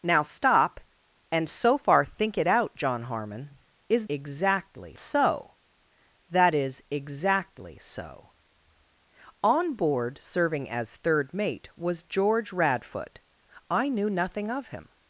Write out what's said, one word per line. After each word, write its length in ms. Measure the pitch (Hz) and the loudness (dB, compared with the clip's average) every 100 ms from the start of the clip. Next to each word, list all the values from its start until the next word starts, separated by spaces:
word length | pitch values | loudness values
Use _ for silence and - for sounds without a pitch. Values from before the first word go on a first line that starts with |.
Now, 180 | 170 165 | 4 2
stop, 580 | 151 - 269 185 151 - - _ _ _ _ | 2 0 4 4 4 -2 -20 _ _ _ _
and 180 | 165 160 | -2 -2
so 280 | - 233 277 | 2 2 4
far 260 | - 151 | 6 4
think 340 | 143 - 220 196 | 4 -2 -2 0
it 100 | 165 | 2
out, 280 | 220 208 | 2 0
John 280 | - 139 120 | -2 -2 -2
Harmon. 540 | 120 113 107 107 143 139 _ _ _ | -4 -6 -6 -10 -12 -18 _ _ _
Is 200 | 156 - | 0 0
exactly 880 | 147 143 143 190 190 - - 90 - | -6 -6 -2 0 0 -4 -18 -14 -6
so? 560 | - 285 233 92 - _ _ _ _ _ _ _ _ | -2 2 2 0 -8 _ _ _ _ _ _ _ _
That 240 | 175 180 | 4 4
is 280 | 151 135 135 _ | 4 -2 -6 _
exactly 880 | 147 139 143 185 196 - - 90 - | -8 -6 -4 0 0 -2 -16 -18 -12
so. 540 | - - 82 64 - _ _ _ _ _ _ _ _ _ - _ | -10 -8 -10 -16 -20 _ _ _ _ _ _ _ _ _ -20 _
'On 300 | 208 285 349 | 2 2 0
board 440 | 226 160 135 120 143 | 0 0 0 -2 -6
serving 520 | - 185 170 151 135 | -6 -2 0 -2 -4
as 260 | 117 113 - | -6 -6 -4
third 380 | 170 156 139 | 0 2 0
mate 360 | 185 208 120 - - | -4 -4 -6 -12 -6
was 280 | 170 175 | -4 -4
George 460 | - 190 202 226 208 | -4 0 2 0 -2
Radfoot. 680 | 180 156 123 - 95 - - _ _ _ - _ | 0 2 2 -4 -10 -10 -16 _ _ _ -20 _
I 200 | 180 285 | -2 0
knew 200 | 233 208 | -2 0
nothing 400 | 185 180 214 208 | 0 -2 -4 -6
of 180 | 262 254 | -6 -8
him. 220 | 95 76 _ | -14 -14 _